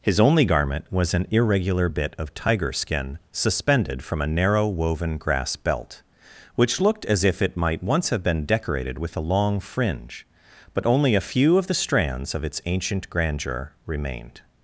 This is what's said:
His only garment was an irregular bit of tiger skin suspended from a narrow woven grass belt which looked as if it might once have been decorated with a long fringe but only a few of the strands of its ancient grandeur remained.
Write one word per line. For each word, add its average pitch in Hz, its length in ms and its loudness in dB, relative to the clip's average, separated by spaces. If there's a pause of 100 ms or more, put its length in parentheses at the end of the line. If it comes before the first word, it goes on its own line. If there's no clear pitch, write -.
His 98 180 2
only 139 260 6
garment 73 460 2
was 90 220 2
an 87 160 0
irregular 98 580 2
bit 76 320 -4
of 78 160 -6
tiger 92 380 -2
skin 69 460 -6 (140)
suspended 90 680 0
from 76 200 -4
a 73 60 0
narrow 98 380 2
woven 82 520 -2
grass 67 380 -2
belt - 460 -6 (540)
which 120 240 2
looked 202 260 0
as 98 180 2
if 95 180 2
it 92 140 -2
might 82 280 0
once 143 260 0
have 101 140 -2
been 80 220 0
decorated 69 520 -2
with 80 180 -6
a 80 60 -2
long 101 380 0
fringe 73 680 -6 (480)
but - 120 -2
only 127 300 4
a 92 60 4
few 151 360 2
of 185 100 0
the 185 60 -2
strands 69 600 -2
of 76 100 -4
its - 220 -6
ancient 90 440 -2
grandeur 73 640 -2 (120)
remained. 65 560 -6 (220)